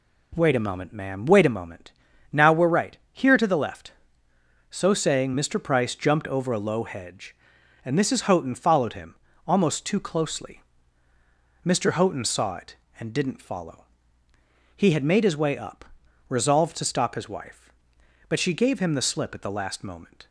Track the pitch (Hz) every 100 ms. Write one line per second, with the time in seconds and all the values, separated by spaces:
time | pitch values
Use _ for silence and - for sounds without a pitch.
0 | _ _ _ 165 165 127 104 92 92 107
1 | 98 95 120 202 156 104 87 82 - _
2 | _ _ _ 143 151 160 170 165 101 -
3 | _ - 262 262 220 175 110 - - _
4 | _ _ _ _ _ _ _ - 180 208
5 | 170 135 135 131 147 220 - 131 123 -
6 | 147 151 - 135 127 113 104 110 110 104
7 | 90 92 - _ _ _ _ _ 127 151
8 | 202 175 - 175 135 120 175 160 113 98
9 | 82 - _ _ - 190 160 - - 202
10 | - 165 156 - - - _ _ _ _
11 | _ _ _ _ _ _ 170 180 - -
12 | 185 139 110 - 107 87 - - _ -
13 | 113 123 131 - - 92 82 - _ _
14 | _ _ _ _ _ _ _ - 202 156
15 | 139 202 208 151 147 120 107 - - -
16 | _ _ _ 127 113 143 165 - 143 -
17 | 120 - 104 95 - - _ _ _ _
18 | _ _ _ 156 185 165 247 240 180 143
19 | - - 120 104 104 101 95 - 101 87
20 | 85 _ -